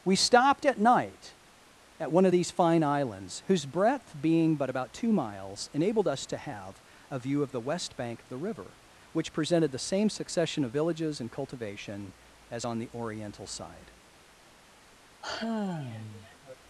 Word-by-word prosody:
We 190 Hz, +1 st, +4 dB
stopped 265 Hz, +8 st, +7 dB
at 260 Hz, -7 st, +4 dB
night 240 Hz, +4 st, +3 dB, 0.6 s
at -, -, -5 dB
one 185 Hz, +3 st, +7 dB
of 185 Hz, -, +5 dB
these 180 Hz, -1 st, +3 dB
fine 165 Hz, -3 st, +4 dB
islands, 115 Hz, -11 st, -2 dB
whose 190 Hz, -6 st, +3 dB
breadth 200 Hz, -, +1 dB
being 160 Hz, 0 st, +4 dB
but 140 Hz, -3 st, -2 dB
about 130 Hz, 0 st, -4 dB
two 235 Hz, -2 st, -1 dB
miles, 100 Hz, -, -3 dB
enabled 210 Hz, +9 st, +2 dB
us 135 Hz, -, -1 dB
to -, -, -6 dB
have -, -, -12 dB, 0.3 s
a 135 Hz, -, -5 dB
view 140 Hz, +3 st, -1 dB
of 135 Hz, -, -6 dB
the 125 Hz, -, -4 dB
west 165 Hz, +10 st, -5 dB
bank 120 Hz, -3 st, -7 dB
of -, -, -25 dB
the 125 Hz, -, -9 dB
river, 210 Hz, -, -8 dB, 0.3 s
which 160 Hz, 0 st, -3 dB
presented 160 Hz, -2 st, +2 dB
the 130 Hz, -, -6 dB
same 195 Hz, -, +1 dB
succession 160 Hz, -3 st, -1 dB
of 125 Hz, -, -4 dB
villages 155 Hz, +2 st, -2 dB
and 115 Hz, -2 st, -8 dB
cultivation 105 Hz, -8 st, -9 dB, 0.4 s
as 120 Hz, 0 st, -6 dB
on 115 Hz, -1 st, -4 dB
the 120 Hz, -, -8 dB
oriental 110 Hz, -3 st, -9 dB
side. -, -, -12 dB
150 Hz, 160 wpm, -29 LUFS, 120-180 Hz, 0.6 s, stopped